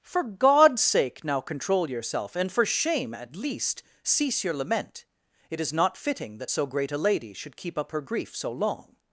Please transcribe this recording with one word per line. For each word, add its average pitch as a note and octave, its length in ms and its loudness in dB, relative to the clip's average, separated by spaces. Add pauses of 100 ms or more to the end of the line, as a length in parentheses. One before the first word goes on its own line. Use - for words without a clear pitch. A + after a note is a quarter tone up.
For - 220 -4
God's C4 580 6
sake C#3 420 2
now C#3+ 180 0
control E3 480 0
yourself, A#2 460 -4
and F#3 160 -2
for A#3 140 4
shame, G3 480 0
at A#2+ 220 -12
least, G#3+ 480 -4 (200)
cease - 400 0
your F3 100 -2
lament. D3+ 520 -4 (440)
It D#3 100 -6
is D#3 140 -2
not E3+ 240 2
fitting A#2+ 400 -6
that A#2+ 140 -8
so D3 180 0
great C#3 260 -4
a D3 60 -4
lady D#3+ 340 0
should - 240 -14
keep E3+ 220 -8
up D3 120 -6
her D#3 100 -4
grief C#3+ 360 -6
so A#2+ 160 -6
long. D#3+ 440 -6 (160)